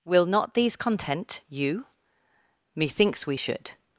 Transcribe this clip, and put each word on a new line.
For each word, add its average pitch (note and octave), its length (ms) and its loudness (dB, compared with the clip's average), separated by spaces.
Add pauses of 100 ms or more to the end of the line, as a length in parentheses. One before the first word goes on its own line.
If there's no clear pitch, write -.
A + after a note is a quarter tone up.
Will F3 200 4
not G3 280 0
these A#3+ 220 2
content - 720 -4
you? C#3+ 380 -4 (880)
Methinks D#3 520 0
we C#3 100 -2
should. - 360 -6 (260)